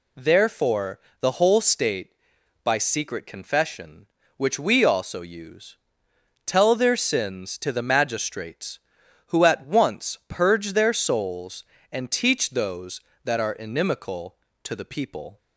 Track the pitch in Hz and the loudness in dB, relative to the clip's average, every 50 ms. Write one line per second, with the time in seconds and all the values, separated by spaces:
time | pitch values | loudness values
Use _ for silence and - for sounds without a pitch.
0 | _ _ _ 135 127 151 165 190 214 226 - - 151 127 110 104 98 95 101 _ | _ _ _ -4 2 4 6 6 4 2 0 -2 0 0 0 0 -2 -6 -8 _
1 | _ _ _ _ - 127 127 - 175 185 202 220 214 - - - 139 110 101 92 | _ _ _ _ -2 -2 2 4 4 4 6 4 4 2 0 2 0 -2 -2 -2
2 | 87 _ _ _ _ _ _ _ _ _ _ _ _ 120 113 110 - - - 151 | -8 _ _ _ _ _ _ _ _ _ _ _ _ -2 0 0 0 -2 -2 -4
3 | 147 - 123 110 - - - - - - 139 147 160 - - - 87 78 78 87 | -4 -6 -8 -10 -8 -12 -16 -16 -6 -2 0 0 0 -2 -6 -14 -16 -18 -20 -20
4 | 101 _ _ _ _ _ _ _ 135 135 - - 143 190 240 262 226 143 101 92 | -20 _ _ _ _ _ _ _ -2 -2 -2 -2 0 2 4 4 4 4 2 2
5 | 92 - - 92 87 87 85 85 82 80 90 98 - - - _ _ _ _ _ | -2 -6 -10 -10 -10 -10 -12 -14 -14 -14 -16 -18 -20 -20 -20 _ _ _ _ _
6 | _ _ _ _ _ _ _ _ _ - - 185 202 220 240 220 247 247 247 226 | _ _ _ _ _ _ _ _ _ 0 4 6 6 6 6 4 4 2 2 2
7 | - - 160 127 107 98 95 92 92 - - - - 147 120 120 120 127 131 139 | 0 0 0 0 -2 -2 -6 -10 -10 -10 -10 -6 -6 -4 -4 -4 0 2 2 2
8 | 147 131 113 104 - - - 98 85 85 - _ - - - - _ _ _ _ | 2 2 -2 -6 -6 -6 -6 -8 -10 -10 -12 _ -12 -12 -12 -14 _ _ _ _
9 | _ _ _ _ _ _ - 165 175 165 151 - - 139 170 226 202 131 104 - | _ _ _ _ _ _ 4 6 6 6 6 2 -4 2 4 4 4 4 0 -4
10 | - - - - _ _ - - 175 185 214 214 202 208 185 214 214 226 220 - | -8 -10 -10 -10 _ _ -2 0 2 2 2 2 0 -2 0 2 2 2 0 0
11 | - - 135 110 101 92 90 90 90 92 - - _ _ _ _ _ _ - 131 | 0 0 0 0 -2 -4 -6 -8 -10 -12 -16 -16 _ _ _ _ _ _ -8 -8
12 | 127 123 - - - 247 262 - - - 127 127 110 98 90 87 90 92 - - | -4 -4 -4 0 2 0 2 0 -2 -4 -2 -2 -2 -2 -4 -8 -10 -12 -12 -14
13 | _ _ _ _ _ 120 117 117 110 107 107 - 110 110 117 147 180 190 139 - | _ _ _ _ _ -4 -2 -2 -2 -4 -4 -6 -10 -4 -2 -2 0 0 -2 -4
14 | - - 95 87 85 92 _ _ _ _ _ _ _ - 120 95 95 _ - 147 | -6 -8 -8 -8 -10 -12 _ _ _ _ _ _ _ -10 -8 -8 -8 _ -6 -8
15 | 135 - - 78 76 82 104 _ _ _ _ | -8 -6 -8 -12 -12 -12 -16 _ _ _ _